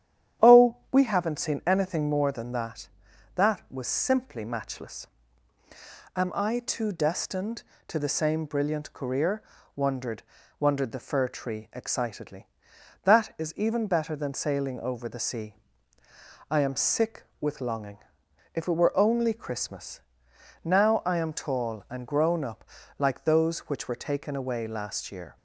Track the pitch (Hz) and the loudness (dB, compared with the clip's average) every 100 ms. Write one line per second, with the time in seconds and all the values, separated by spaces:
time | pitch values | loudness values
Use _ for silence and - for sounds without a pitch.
0 | _ _ _ _ 233 240 247 - _ 269 | _ _ _ _ 10 12 10 2 _ 2
1 | 240 196 170 147 - 143 - 190 190 160 | 4 0 0 -4 -2 -2 2 2 2 0
2 | 147 147 143 135 120 123 113 - - _ | 0 2 0 -2 -4 -4 -6 -10 -20 _
3 | _ - - - 208 208 _ 131 127 - | _ -20 -10 0 2 0 _ -10 -6 -6
4 | - 262 - 120 110 117 - - - - | 0 0 0 -10 -6 -6 -6 -14 -12 -14
5 | - _ _ _ _ _ _ - - - | -16 _ _ _ _ _ _ -20 -20 -20
6 | - - 185 - 208 240 240 - 214 175 | -10 -4 -2 0 -2 -2 -4 -4 -4 0
7 | 151 175 - 185 208 233 _ _ - 151 | 0 0 -6 -4 -4 -8 _ _ -8 -4
8 | 143 - 156 156 151 143 147 151 143 - | -2 0 0 0 -2 -2 0 -2 -6 -8
9 | 127 131 165 214 _ - _ - 139 135 | -4 0 0 -2 _ -20 _ -2 -2 0
10 | 123 110 _ - _ _ 147 139 127 123 | -4 -6 _ -20 _ _ 0 2 -2 -4
11 | - 139 127 - 123 107 107 - - - | -4 -2 -2 -4 -8 -8 -8 -12 -6 -4
12 | 120 - - 95 - _ _ - - _ | -4 -6 -14 -16 -18 _ _ -20 -20 _
13 | - 226 214 - 156 - 220 233 214 170 | 4 4 4 -8 -8 -2 -2 0 0 0
14 | 156 147 143 135 156 139 139 127 127 123 | 0 -4 -4 -2 -2 0 -2 -4 -6 -6
15 | 120 117 - 120 107 - _ _ _ _ | -8 -6 -6 -6 -8 -14 _ _ _ _
16 | _ - - - - 156 135 135 - - | _ -20 -20 -20 -2 0 0 0 -4 0
17 | - - _ _ 147 143 123 113 104 101 | -2 -4 _ _ -6 -4 -4 -4 -8 -16
18 | - _ _ _ _ - 160 170 175 - | -20 _ _ _ _ -6 -2 2 4 4
19 | 214 240 233 220 - 123 - 92 - - | 2 2 0 -2 -6 -8 -8 -10 -14 -18
20 | _ _ _ _ - - 165 190 214 220 | _ _ _ _ -20 -12 0 4 4 2
21 | 180 175 160 156 - 127 117 110 - 127 | 0 -2 -2 -4 -4 -2 -2 -6 -8 -10
22 | 123 143 160 170 131 110 - - - - | -2 2 2 2 -2 -8 -18 -20 -20 -2
23 | 139 131 - 160 160 165 - 143 - 117 | -2 0 2 4 2 -2 -6 -6 -4 -6
24 | - 143 147 139 127 120 113 110 104 - | -4 -4 -4 -6 -4 -4 -4 -6 -6 -8
25 | - 95 85 - | -10 -10 -12 -14